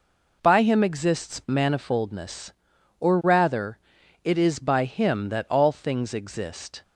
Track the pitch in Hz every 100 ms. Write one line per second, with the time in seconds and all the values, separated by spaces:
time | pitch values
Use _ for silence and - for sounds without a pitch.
0 | _ _ _ _ 170 190 220 220 202 147
1 | 170 165 - - - 135 139 143 - 120
2 | 107 98 85 - - _ _ _ _ _
3 | 170 180 170 180 170 123 104 113 _ _
4 | _ _ 175 170 170 147 135 131 131 -
5 | 214 110 101 110 - 135 147 147 151 127
6 | 120 113 104 - 87 - - - _